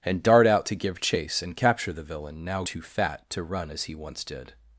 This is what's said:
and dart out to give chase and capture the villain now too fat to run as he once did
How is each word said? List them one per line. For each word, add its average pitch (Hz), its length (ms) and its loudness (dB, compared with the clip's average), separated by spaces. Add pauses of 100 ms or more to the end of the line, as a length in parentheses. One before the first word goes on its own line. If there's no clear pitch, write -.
and 90 200 -2
dart 113 240 10
out 107 180 4
to - 100 -4
give 92 240 -4
chase - 420 -2
and 87 140 -8
capture 117 380 0
the 80 100 -10
villain 76 400 -10
now 92 200 -4
too 85 180 -8
fat - 500 -2
to 90 120 -6
run 85 280 -6
as - 140 -8
he 80 100 -10
once 76 300 -12
did 65 280 -12 (260)